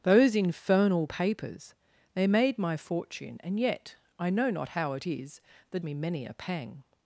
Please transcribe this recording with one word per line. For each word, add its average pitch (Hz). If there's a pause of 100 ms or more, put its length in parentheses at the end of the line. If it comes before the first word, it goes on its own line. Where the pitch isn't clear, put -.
"Those 220
infernal 190
papers! - (400)
They 185
made 226
my 170
fortune, -
and 190
yet, - (200)
I 175
know 240
not 151
how 156
it 135
is, 139 (280)
the 185
me 147
many 147
a 127
pang. 139 (240)